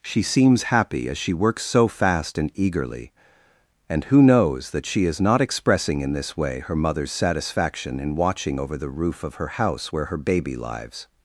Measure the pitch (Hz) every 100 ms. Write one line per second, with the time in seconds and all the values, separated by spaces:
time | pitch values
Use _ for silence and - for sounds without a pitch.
0 | - 110 98 - 131 123 - 120 104 69
1 | 62 71 - 85 107 - - 123 113 -
2 | 95 85 78 - 76 - 98 85 64 60
3 | 58 _ _ _ _ _ _ _ _ 80
4 | - 139 131 123 85 65 - 73 - 107
5 | 87 80 98 127 135 - - 95 - 71
6 | 69 71 67 - 71 64 - 80 80 78
7 | 71 - 92 78 - - 80 - - 65
8 | 71 73 87 95 - 67 69 73 71 69
9 | 85 82 78 - 80 - 107 67 - 78
10 | 78 80 71 90 69 62 58 57 57 -
11 | - _